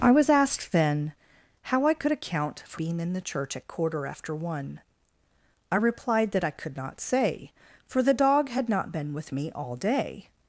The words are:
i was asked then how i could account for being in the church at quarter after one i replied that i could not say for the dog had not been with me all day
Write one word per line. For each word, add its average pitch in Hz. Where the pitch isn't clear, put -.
i 240
was 277
asked 285
then 151
how 262
i 311
could 302
account 151
for -
being 165
in 170
the 185
church -
at 127
quarter 160
after 143
one 151
i 190
replied 220
that 185
i 156
could 143
not 135
say 247
for 254
the 262
dog 277
had 240
not 196
been 147
with 151
me 139
all 123
day 190